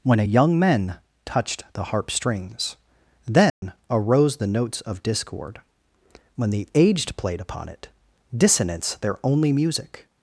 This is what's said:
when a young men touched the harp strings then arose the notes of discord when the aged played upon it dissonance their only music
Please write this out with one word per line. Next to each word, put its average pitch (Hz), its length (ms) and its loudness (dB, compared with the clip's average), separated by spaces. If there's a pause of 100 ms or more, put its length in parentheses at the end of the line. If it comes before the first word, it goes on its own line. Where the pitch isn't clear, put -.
when 120 160 4
a 107 40 2
young 131 380 4
men 110 380 0 (280)
touched - 480 -6
the 98 120 -6
harp - 260 -4
strings 104 640 -6 (500)
then 117 460 2 (180)
arose 127 460 4
the 104 100 -4
notes 110 360 -2
of 98 200 -10
discord - 580 -6 (760)
when 113 140 0
the 104 240 -4
aged 175 420 2
played 90 240 -4
upon - 280 -12
it - 200 -18 (480)
dissonance 87 640 0
their - 220 -4
only 143 300 2
music - 560 -4 (140)